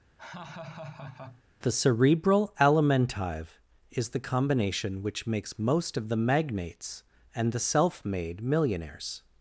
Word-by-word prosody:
The 125 Hz, -, +1 dB
Cerebral 160 Hz, -, +4 dB
Alimentive 125 Hz, -, +3 dB, 0.5 s
is 120 Hz, -3 st, -3 dB
the 135 Hz, -, -4 dB
combination 115 Hz, -7 st, -1 dB
which 105 Hz, +2 st, -5 dB
makes 110 Hz, -1 st, -5 dB
most 155 Hz, +10 st, 0 dB
of 110 Hz, -, -4 dB
the 115 Hz, -, -2 dB
"magnates" 115 Hz, -, -2 dB, 0.3 s
and 115 Hz, 0 st, 0 dB
the 120 Hz, -, -4 dB
self 155 Hz, +7 st, +2 dB
made 90 Hz, -1 st, -6 dB
millionaires. 125 Hz, -, -2 dB
120 Hz, 110 wpm, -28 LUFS, 100-145 Hz, 0.5 s, Cerebral